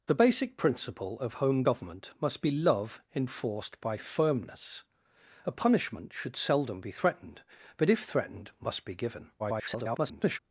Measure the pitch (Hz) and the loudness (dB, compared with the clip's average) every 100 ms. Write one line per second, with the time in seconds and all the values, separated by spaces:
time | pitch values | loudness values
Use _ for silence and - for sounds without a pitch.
0 | - 143 240 247 254 - 156 117 - - | 2 6 6 6 -2 2 2 2 -6 -8
1 | 95 113 120 - 135 135 127 120 90 90 | -8 -4 -6 2 2 4 4 2 -4 -14
2 | - - 147 - 156 143 165 107 113 - | -16 -4 -4 0 0 4 4 4 0 -10
3 | _ - 127 - 123 104 - - 113 107 | _ -4 -4 -4 -4 -4 -8 -8 -6 -6
4 | - - 156 131 - - - - _ _ | -4 2 2 2 -4 -14 -14 -14 _ _
5 | _ _ - - - - 240 226 - 110 | _ _ -20 -8 -8 0 4 4 2 -8
6 | - - 135 - - 147 127 92 104 - | -10 -10 -8 -4 2 2 0 -6 -8 0
7 | 180 - - - _ - - - 160 220 | 0 0 -16 -18 _ -20 -20 0 4 4
8 | - 135 - 101 101 _ 120 - - 92 | 2 -2 -2 -12 -14 _ -6 -4 -10 -6
9 | 117 123 117 _ 107 110 - 117 110 - | -6 -6 -16 _ -4 -2 -4 -6 -4 -2
10 | 151 127 190 - _ | -2 0 0 0 _